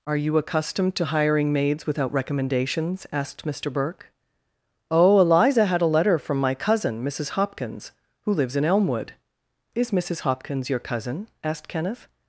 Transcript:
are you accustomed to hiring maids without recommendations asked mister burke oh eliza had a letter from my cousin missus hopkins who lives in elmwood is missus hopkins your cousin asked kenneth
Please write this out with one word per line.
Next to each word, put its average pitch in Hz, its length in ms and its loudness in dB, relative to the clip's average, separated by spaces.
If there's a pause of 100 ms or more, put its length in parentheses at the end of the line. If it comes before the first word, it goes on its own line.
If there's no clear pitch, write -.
are 151 100 -2
you 151 220 2
accustomed 185 560 -2
to 170 100 0
hiring 151 480 2
maids 143 320 0
without 143 260 -2
recommendations 135 1000 -2
asked - 340 -6
mister 147 240 -6
burke 139 420 -6 (760)
oh 185 300 6
eliza 196 480 6
had 180 160 0
a 160 100 2
letter 170 240 4
from 139 220 -2
my 135 160 2
cousin 135 480 -2
missus 143 260 -4
hopkins 123 640 -6 (300)
who 208 120 -2
lives 131 220 0
in 143 100 2
elmwood 170 480 0 (600)
is 240 180 -2
missus 175 280 -2
hopkins 135 500 -4
your 127 80 0
cousin 123 480 -6 (160)
asked 156 240 -6
kenneth 175 400 -6 (200)